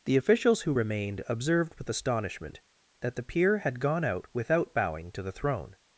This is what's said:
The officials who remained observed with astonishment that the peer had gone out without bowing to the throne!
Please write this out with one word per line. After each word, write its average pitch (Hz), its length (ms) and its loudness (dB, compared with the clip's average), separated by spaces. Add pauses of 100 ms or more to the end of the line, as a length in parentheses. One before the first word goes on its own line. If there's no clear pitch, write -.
The 135 120 4
officials 233 440 6
who 151 120 0
remained 107 560 0
observed 160 500 0
with - 120 -8
astonishment 110 720 -4 (400)
that 123 140 -4
the 123 80 -6
peer 190 360 2
had 131 200 -4
gone 151 260 0
out 95 280 -2
without 160 400 0
bowing 82 400 -2
to 98 80 -6
the 92 100 -6
throne! 104 440 -4 (240)